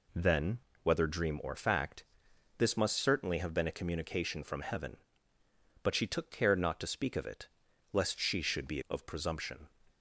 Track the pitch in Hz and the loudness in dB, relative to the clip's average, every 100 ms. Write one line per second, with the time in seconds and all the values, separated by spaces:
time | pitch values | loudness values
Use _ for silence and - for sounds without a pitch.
0 | _ 85 90 78 80 120 _ _ 82 82 | _ 2 4 6 2 -2 _ _ 4 4
1 | 80 85 82 76 67 - - 90 67 - | 4 2 -2 -2 -6 -2 0 2 0 -8
2 | - _ _ - _ - 117 - 107 - | -20 _ _ -20 _ 0 0 2 0 2
3 | - 139 92 85 87 82 82 - 87 85 | 2 2 2 -2 0 0 0 -2 -2 -2
4 | 82 92 82 80 - 71 - 95 69 - | -2 -4 -4 -6 -6 -8 -6 -6 -6 -12
5 | _ _ _ _ _ _ _ _ 98 - | _ _ _ _ _ _ _ _ -2 0
6 | 110 - - - 110 95 87 - - - | -2 -4 -6 0 4 4 2 -2 -6 -4
7 | 131 - 58 - - _ _ _ _ 101 | -4 -4 -6 -12 -16 _ _ _ _ 0
8 | 90 - - 90 80 - 67 73 - 76 | 0 -2 -2 -2 -2 -4 -4 -6 -4 -6
9 | - 80 85 80 - 65 73 _ _ _ | -4 -4 -4 -4 -6 -10 -16 _ _ _